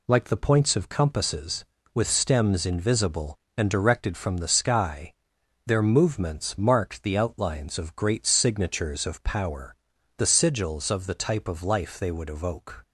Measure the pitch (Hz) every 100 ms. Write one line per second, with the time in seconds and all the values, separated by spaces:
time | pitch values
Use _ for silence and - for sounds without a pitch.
0 | - 123 - 110 - 143 143 - - -
1 | 147 110 - 78 82 - - _ _ 117
2 | 104 - - 127 107 95 92 87 98 120
3 | 98 80 76 - _ - 104 101 107 120
4 | 104 85 - 90 82 - - 117 90 71
5 | 76 _ _ _ _ _ - 110 107 123
6 | 175 143 85 78 - - 104 127 95 -
7 | 104 95 117 - 95 76 73 - 85 -
8 | 104 110 - - 123 104 87 - 80 69
9 | 90 - - 107 92 69 65 - _ _
10 | _ - 110 - 170 123 85 78 - 101
11 | 95 - - 107 - 82 87 107 82 -
12 | 92 82 78 76 90 82 - - -